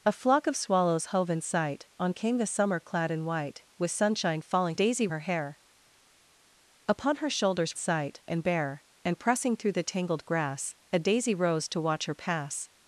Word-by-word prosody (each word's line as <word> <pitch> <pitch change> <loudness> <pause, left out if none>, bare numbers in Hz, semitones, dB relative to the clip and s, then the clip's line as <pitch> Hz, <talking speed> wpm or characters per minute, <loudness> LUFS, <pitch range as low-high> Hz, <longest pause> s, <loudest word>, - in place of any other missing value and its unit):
A 210 - +5
flock 270 +7 +3
of 305 - +2
swallows 175 - +3
hove 185 -2 +1
in 165 -1 0
sight, 155 -4 -2
On 180 0 +1
came 225 +6 0
the 225 -3 +1
summer 195 -3 +2
clad 165 -1 -2
in 160 -1 -2
white, 160 -4 -4
With 175 -1 -1
sunshine 210 -6 +1
falling 180 +1 +1
daisy 220 +5 +2
her 160 -3 -4
hair 150 -3 -3 1.3
Upon 275 +8 +2
her 300 -1 -2
shoulders 185 -9 +1
sight 155 -5 -2
and 165 0 -1
bare, 155 -5 -1 0.2
And 175 -1 -1
pressing 240 0 +2
through 210 -2 0
the 175 - 0
tangled 180 -3 -2
grass, 145 -5 -2 0.2
A 180 - +5
daisy 220 +6 +2
rose 170 -4 +1
to 170 - -2
watch 155 -1 0
her 155 - -4
pass. 155 -4 -3
175 Hz, 180 wpm, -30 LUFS, 160-210 Hz, 1.3 s, A